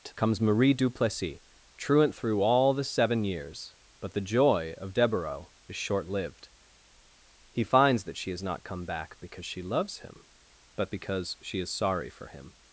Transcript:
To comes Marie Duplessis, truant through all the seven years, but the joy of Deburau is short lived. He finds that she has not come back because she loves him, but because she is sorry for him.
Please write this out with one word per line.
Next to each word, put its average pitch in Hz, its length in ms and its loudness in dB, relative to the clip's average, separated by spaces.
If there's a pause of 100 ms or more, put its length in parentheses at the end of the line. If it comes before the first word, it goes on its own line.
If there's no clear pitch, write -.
To - 100 -16
comes 110 260 0
Marie 113 320 4
Duplessis, 120 640 -2 (380)
truant 143 380 4
through 107 260 0
all 123 320 4
the 135 120 -2
seven 117 400 2
years, 82 500 -6 (240)
but 98 140 -8
the 104 80 -2
joy 98 560 2
of 95 160 -10
Deburau 87 540 0 (200)
is - 100 -12
short 98 300 -2
lived. 92 420 -6 (1000)
He 120 120 -2
finds 127 420 4
that 80 120 -10
she - 140 -6
has 90 120 -6
not 92 200 -6
come 90 220 -8
back 80 340 -8
because 90 260 -14
she - 180 -10
loves 135 360 -4
him, - 280 -20 (500)
but 98 160 -2
because 95 500 -4
she - 180 -6
is 90 120 -4
sorry 92 380 -2
for - 180 -16
him. 69 260 -18 (200)